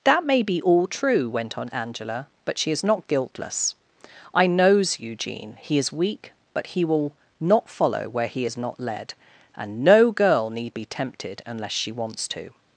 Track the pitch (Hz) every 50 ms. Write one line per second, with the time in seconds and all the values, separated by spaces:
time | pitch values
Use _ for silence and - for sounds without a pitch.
0 | _ 269 285 349 349 294 269 254 226 208 180 170 - 180 175 175 175 - - -
1 | - 269 247 180 127 113 120 117 113 113 - 123 120 120 - - 113 117 117 -
2 | 110 110 113 120 143 _ _ _ _ - - - - 160 156 - - 202 220 190
3 | - - 147 135 131 - _ - - - - - - - - _ _ _ _ _
4 | - - - - - - - - 185 180 175 180 180 190 202 202 196 185 - -
5 | 117 113 113 110 - 107 107 110 - 107 110 - - - 156 143 131 - - 151
6 | 175 208 - - - - _ _ _ _ _ - - - - 180 175 156 160 156
7 | 147 147 _ _ _ _ _ _ 160 175 208 233 - - - - 170 135 104 104
8 | 104 110 117 120 117 123 - 131 123 117 - 123 120 120 - - 123 117 107 104
9 | 110 - - _ _ _ _ _ _ _ _ - 110 104 104 113 131 170 202 220
10 | 233 240 214 - 202 190 160 120 110 113 113 117 120 117 _ 113 107 _ - -
11 | 135 127 - - - 95 98 - - - 117 113 104 101 - - - 117 113 120
12 | 113 110 113 - - - - 85 85 - _ _ _ _ _